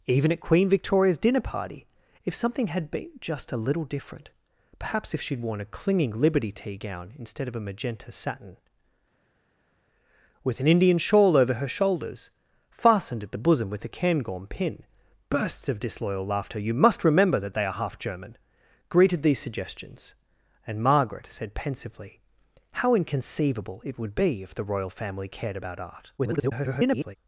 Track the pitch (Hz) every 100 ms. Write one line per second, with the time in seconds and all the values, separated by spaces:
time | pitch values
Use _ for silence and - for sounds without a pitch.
0 | - 131 135 170 - 165 196 190 - 196
1 | 190 165 226 254 - 104 95 147 _ _
2 | _ _ - - 233 240 208 170 151 -
3 | 339 320 - 147 - 123 113 160 143 143
4 | - - - _ _ _ _ _ - 214
5 | - - - 127 117 104 104 - - 196
6 | 131 110 156 151 110 - 110 98 107 90
7 | 90 127 117 - 127 113 101 98 123 113
8 | - - - 117 104 87 _ _ _ _
9 | _ _ _ _ _ _ _ _ _ _
10 | _ _ _ _ 131 - 139 175 180 175
11 | - 208 196 147 123 117 135 - 196 175
12 | 98 92 - _ _ _ _ - 233 214
13 | - 117 101 107 143 143 98 101 117 -
14 | 175 160 110 92 98 - 180 - - _
15 | _ _ _ 277 202 - - 110 117 -
16 | 107 98 98 101 - 110 104 117 220 -
17 | 170 151 196 123 98 107 98 95 104 -
18 | 110 92 95 - _ _ _ _ _ 170
19 | 190 175 151 135 127 107 92 - 95 -
20 | - _ _ _ _ _ - 107 120 147
21 | 117 - - - 107 - 147 131 120 -
22 | 101 _ _ _ _ _ _ - 247 233
23 | 165 135 - - 147 113 98 98 143 120
24 | 110 104 196 107 92 - 101 98 95 -
25 | 104 98 98 - 113 95 92 87 90 -
26 | - - 123 - 135 120 135 131 254 233
27 | - 98